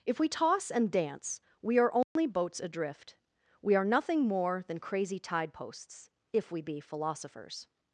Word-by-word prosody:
If 245 - -1
we 315 - +5
toss 335 +5 +2
and 235 -2 +3
dance 175 -6 -2 0.2
we 230 +3 +1
are 240 0 +6
only 260 +7 +3
boats 175 - -2
adrift; 165 -5 -7 0.5
we 205 0 +5
are 195 0 +4
nothing 275 - +3
more 185 -2 0
than 165 0 -6
crazy 195 +2 -3
tide 165 -4 -3
posts, - - -14 0.2
if 215 -6 0
we 165 -2 -4
be 155 -2 -7
philosophers. 150 -2 -7
190 Hz, 165 wpm, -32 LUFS, 165-240 Hz, 0.5 s, are